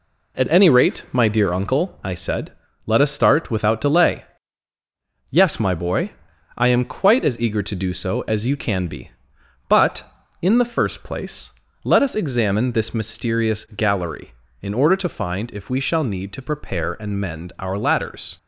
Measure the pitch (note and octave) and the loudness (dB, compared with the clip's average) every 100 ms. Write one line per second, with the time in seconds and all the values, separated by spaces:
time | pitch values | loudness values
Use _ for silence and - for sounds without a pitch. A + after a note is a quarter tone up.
0 | _ _ _ - C3 F3 G3 B2 D#3+ - | _ _ _ -4 2 6 6 6 4 -2
1 | - B2+ A2+ G#2+ F#2+ F2+ G2 C3+ F#3+ - | -4 2 2 4 2 0 0 0 -2 -6
2 | G2 F2+ - E2+ D#3 - _ _ - A2 | -8 -4 -2 -4 -6 -16 _ _ 0 2
3 | C#3+ - A2 C#3+ - A2 G#2+ A2+ C#3+ D#3+ | 2 4 4 4 0 -2 0 0 0 2
4 | D3 E2 - _ _ _ _ _ _ _ | 2 0 -14 _ _ _ _ _ _ _
5 | _ _ _ A#2+ F#3+ - G#2 E2+ F2 G2+ | _ _ _ 2 2 2 0 0 0 -2
6 | G3+ - - _ _ - B2 B2 B2 - | -2 -10 -20 _ _ -2 2 2 0 0
7 | F#3+ B3+ D#3+ A2 A#2 G#2 F#2+ F2+ F#2 F2+ | 2 4 0 0 0 0 -2 -2 -2 -2
8 | F#2 A2+ - A2 A2+ C#3 - F#2+ F2 C#2+ | -2 -2 -2 -2 -2 -2 -2 -2 -2 -6
9 | - _ _ _ _ _ _ G#3 C3+ - | -12 _ _ _ _ _ _ 2 4 0
10 | - _ _ _ F3 A#3+ A#3+ - G#2 - | -16 _ _ _ 2 2 2 0 -2 -4
11 | - E2 F#3 - - _ _ _ A#2+ F#3 | -8 -8 -6 -8 -8 _ _ _ 0 2
12 | C4+ G#3 D#3 A#2+ G#2+ G2+ B2+ A#2 - A2+ | 2 0 0 0 2 2 0 0 -2 -2
13 | G#2 - A#2 A#2 A2+ G#2 - G2+ G#2+ G2+ | -4 -4 -2 0 0 -2 -6 -2 0 0
14 | E2+ D2 - - _ _ G2+ G#2+ D3+ F#3+ | -2 -8 -14 -20 _ _ -6 0 2 2
15 | F3 - F#2 F#2 A#2 G#2 - B2+ - E3 | -2 -4 -4 -4 -6 -10 -4 -4 -2 -2
16 | C3+ F#2 G2 - - D3 - F2+ E2 - | -2 -4 -6 -8 -6 -6 -4 -2 -2 -4
17 | G#2+ G2+ F#2+ D#2+ F2 - F#2 G2+ B2 D3+ | -4 -4 -4 -6 -10 -8 -4 -2 0 -2
18 | F#2+ - - - | -4 -10 -14 -14